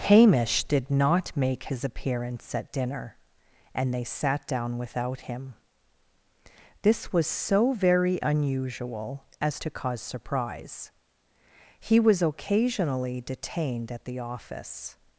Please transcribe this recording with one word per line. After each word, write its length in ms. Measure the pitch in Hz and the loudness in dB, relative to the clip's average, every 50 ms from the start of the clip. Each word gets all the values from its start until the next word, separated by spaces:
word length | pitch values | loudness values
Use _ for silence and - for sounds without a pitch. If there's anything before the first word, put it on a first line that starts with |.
Hamish 600 | - - 202 214 240 226 160 - - - - - - | 6 8 10 10 10 10 8 6 4 2 -2 -4 0
did 260 | - 151 135 127 - | 0 0 0 2 2
not 420 | 143 139 139 143 165 180 175 - - | 2 2 4 4 2 2 0 -2 -2
make 300 | 143 131 131 131 - - | 0 0 0 -2 -4 -4
his 180 | - 135 120 - | -8 -6 -4 -4
appearance 720 | 123 _ - - 139 123 120 120 123 123 117 - - - | -4 _ -4 -2 -2 -2 -2 -4 -6 -6 -8 -10 -6 -6
at 160 | 117 - _ | -6 -6 _
dinner, 460 | - 139 127 120 139 131 123 117 - - _ _ _ _ _ _ _ _ _ _ - | -4 -4 -2 -2 -4 -6 -10 -12 -14 -18 _ _ _ _ _ _ _ _ _ _ -4
and 200 | 123 131 127 123 | -2 -2 0 0
they 100 | 123 120 | -2 -4
sat 440 | - - - - 139 139 147 - | -6 -6 -2 0 0 0 -2 -2
down 300 | - 131 123 117 120 120 | -4 -4 -2 -2 -2 -4
without 440 | 120 123 120 - 123 120 123 131 127 | -6 -6 -4 -4 -4 -4 -4 -6 -6
him. 320 | - - 120 123 135 135 120 _ _ _ _ _ _ _ _ _ _ _ _ _ _ _ _ _ _ - - - - - _ - | -8 -8 -8 -8 -10 -12 -14 _ _ _ _ _ _ _ _ _ _ _ _ _ _ _ _ _ _ -20 -20 -20 -20 -20 _ 2
This 320 | - 208 226 - - - - | 2 2 2 2 -2 0 0
was 140 | 175 156 | 0 0
so 460 | - - - - - 196 202 226 262 262 | 0 -4 -8 -2 2 2 4 4 2 2
very 440 | 196 190 180 180 180 180 180 185 - - | 2 4 4 4 4 4 2 0 0 0
unusual 1000 | 139 147 151 147 139 135 131 131 127 120 - 123 123 120 107 107 113 135 139 _ _ - _ | 0 2 2 2 0 0 -2 -2 -4 -6 -6 -8 -6 -6 -6 -6 -8 -8 -10 _ _ -8 _
as 200 | 147 151 - - | -4 -4 -4 -4
to 100 | - 123 | -8 -8
cause 320 | - - - 131 123 113 | -8 -4 -4 -4 -4 -4
surprise; 920 | - - - 120 _ - 147 135 120 117 80 78 - - - - - - _ _ _ _ _ _ _ _ _ _ _ _ _ - - - _ _ | -8 -10 -10 -10 _ -4 -2 -2 -2 -4 -8 -12 -12 -14 -14 -16 -16 -18 _ _ _ _ _ _ _ _ _ _ _ _ _ -20 -20 -20 _ _
he 200 | - - 220 226 | 0 4 4 6
was 220 | 220 226 202 175 | 6 6 6 6
occasionally 1000 | 175 156 147 - - - 196 214 233 247 233 - 175 147 131 127 127 127 123 127 | 2 0 0 -4 -4 0 0 2 2 0 0 0 0 0 0 -2 -2 -4 -6 -8
detained 720 | 123 - 135 _ - - - 170 160 135 123 117 117 110 | -6 -8 -8 _ -8 -8 -4 -4 -2 -2 -2 -4 -6 -6
at 140 | 120 117 _ | -8 -10 _
the 140 | - 123 127 | -10 -8 -8
office. 760 | 120 120 123 120 - - - 123 123 - - - - - - _ _ _ _ | -6 -8 -8 -10 -10 -12 -12 -12 -12 -14 -14 -14 -14 -16 -18 _ _ _ _